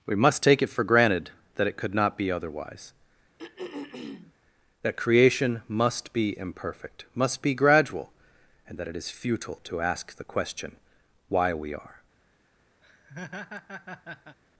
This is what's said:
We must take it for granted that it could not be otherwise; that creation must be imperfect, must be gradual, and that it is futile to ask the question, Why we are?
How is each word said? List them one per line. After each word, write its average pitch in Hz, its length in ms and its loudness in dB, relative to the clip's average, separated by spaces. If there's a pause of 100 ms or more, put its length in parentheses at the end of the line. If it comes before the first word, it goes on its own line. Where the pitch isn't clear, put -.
We 107 100 -2
must 127 260 4
take 139 200 8
it 123 80 0
for - 140 -2
granted 104 460 4 (260)
that 101 120 2
it 95 100 -4
could 98 160 -6
not 104 240 0
be 95 140 -2
otherwise; 80 640 -8 (1900)
that 113 140 -4
creation 120 720 4
must 117 460 -2
be 107 240 -2
imperfect, - 760 -10
must 127 280 -2
be 143 120 -2
gradual, 131 580 4 (540)
and - 120 -14
that 85 100 -8
it 82 80 -10
is 85 140 -10
futile - 560 -4
to 85 160 -4
ask 85 340 -4
the - 80 -16
question, - 540 -6 (500)
Why 90 260 2
we 76 200 -6
are? - 280 -14 (2500)